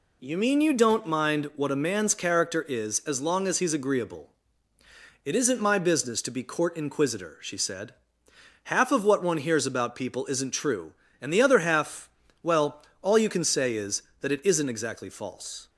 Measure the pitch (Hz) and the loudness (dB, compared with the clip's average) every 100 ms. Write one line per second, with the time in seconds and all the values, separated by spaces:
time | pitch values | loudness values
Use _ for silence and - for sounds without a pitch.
0 | _ _ 127 170 233 285 311 254 226 220 | _ _ -6 0 2 4 4 6 4 4
1 | 175 156 151 151 147 - 139 139 160 202 | 0 0 2 0 -2 -2 -2 0 0 0
2 | 214 - 175 170 170 165 147 120 107 104 | 0 0 2 2 2 -2 -2 -4 -4 -4
3 | - 131 151 185 190 165 175 151 131 131 | -4 -4 -2 -2 0 -2 -2 -2 -2 -2
4 | 98 85 - _ _ _ _ _ - - | -4 -10 -18 _ _ _ _ _ -20 -20
5 | - _ 139 202 247 254 208 202 175 160 | -20 _ -2 0 2 2 2 2 2 2
6 | 123 110 - 127 113 - 175 170 147 - | 0 -6 -6 -8 -8 -2 -2 -2 -8 0
7 | 143 107 85 - - 101 - 95 113 _ | 0 0 -12 -14 -14 -6 -6 -6 -12 _
8 | _ _ _ - - _ - 175 254 277 | _ _ _ -20 -20 _ -2 0 2 4
9 | 202 196 175 160 160 156 131 127 120 - | 4 4 2 -2 2 2 2 -2 -2 -4
10 | 127 123 131 131 131 - 151 104 80 _ | -6 -4 -4 -4 -4 -4 -2 -4 -6 _
11 | _ _ 135 180 269 240 170 156 143 - | _ _ -2 2 4 4 4 0 0 -10
12 | - _ _ _ 165 160 147 - - _ | -18 _ _ _ 0 2 2 -4 -20 _
13 | 190 226 220 185 160 156 131 110 101 101 | 2 4 4 0 0 0 0 -2 -4 -6
14 | _ _ 139 139 196 160 143 110 113 104 | _ _ -4 0 2 2 0 -4 -8 -8
15 | 95 - 101 - - - - | -14 -10 -12 -12 -14 -16 -18